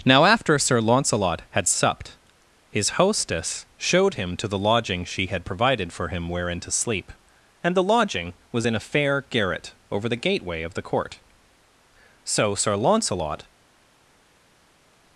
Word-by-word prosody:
Now 130 +2 +8
after 205 -8 +5
Sir 125 -3 +3
Launcelot 110 - +2
had - - +2
supped, - - +1 0.5
his 105 -2 +1
hostess 195 +5 0
showed 190 +2 +3
him 90 -3 -6
to 115 0 -5
the 100 -1 -3
lodging 105 -3 +1
she 95 +2 -3
had 90 -3 -6
provided - - 0
for - - -6
him 85 -1 -6
wherein 90 0 -4
to - - -12
sleep, - - -1 0.5
and 175 +2 +1
the 190 - +4
lodging 200 - +1 0.2
was 120 -1 -1
in 115 -2 +1
a - - -1
fair 140 +2 0
garret 115 -8 -3 0.2
over 100 +4 -4
the 120 - -2
gateway 115 - -2
of 85 - -10
the - - -6
court. - - -5 1.0
So 100 -2 +1
Sir 100 +1 +1
Launcelot 205 - 0
115 Hz, 150 wpm, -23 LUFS, 95-155 Hz, 1.0 s, Now